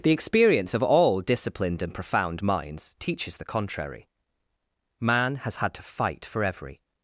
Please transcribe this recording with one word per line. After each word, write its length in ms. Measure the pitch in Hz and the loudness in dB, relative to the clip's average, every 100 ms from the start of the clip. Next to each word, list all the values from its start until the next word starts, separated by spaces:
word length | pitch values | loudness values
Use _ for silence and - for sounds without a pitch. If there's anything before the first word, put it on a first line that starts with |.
The 80 | 156 | 4
experience 600 | 160 - 220 226 135 92 | 2 2 4 6 4 2
of 80 | 113 | 0
all 400 | 120 151 156 95 | 4 6 6 2
disciplined 640 | 92 123 - - 92 87 | 0 0 -2 -2 -2 0
and 100 | 87 | -4
profound 500 | - 90 110 87 85 | -6 -2 0 0 -2
minds 540 | 101 92 73 78 - - | 0 0 -4 -12 -14 -8
teaches 360 | - 165 - - | -6 -4 -6 -8
the 160 | - | -6
contrary. 560 | 110 101 - 73 57 _ _ _ _ _ _ _ _ _ _ | -6 -4 -6 -8 -10 _ _ _ _ _ _ _ _ _ _
Man 340 | 117 120 127 139 | 0 2 0 -2
has 120 | 117 - | -6 -2
had 180 | 101 | -4
to 80 | - | -4
fight 420 | - - 110 71 | -16 -4 -4 -4
for 180 | - 113 | -8 -2
every 380 | 98 90 67 67 _ _ | -2 -4 -14 -16 _ _